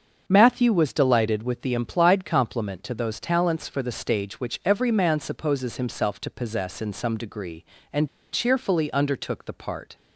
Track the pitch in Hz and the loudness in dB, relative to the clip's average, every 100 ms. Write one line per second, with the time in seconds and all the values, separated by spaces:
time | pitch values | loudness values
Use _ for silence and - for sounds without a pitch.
0 | _ _ _ 196 240 - 240 185 151 - | _ _ _ 8 8 6 2 4 2 4
1 | 131 120 110 107 117 120 131 120 120 - | 4 4 2 0 -2 -4 -2 -2 -2 2
2 | 170 196 - 156 117 117 104 95 - 117 | 4 4 2 0 0 -2 -4 -8 -8 -4
3 | 117 107 - 170 180 160 - 139 123 - | -4 -4 -2 0 0 -2 -4 -4 -4 -6
4 | - 107 101 - 120 - 175 202 247 220 | -2 0 -2 -6 -8 -4 0 0 2 2
5 | 175 151 - 139 151 143 123 - 123 - | 2 0 -2 -4 -2 -2 -2 -4 -6 -2
6 | 107 - - - 117 107 92 - 107 98 | -2 -2 -12 -8 -4 -4 -4 -6 -8 -4
7 | 120 113 110 107 92 82 _ - _ 147 | -4 -4 -6 -8 -10 -10 _ -20 _ -4
8 | 151 _ _ - 233 262 - 175 151 135 | -4 _ _ -4 0 0 0 -2 0 -2
9 | 143 135 - 110 - - - 82 - - | -2 -2 -4 -8 -8 -10 -8 -8 -10 -20
10 | _ | _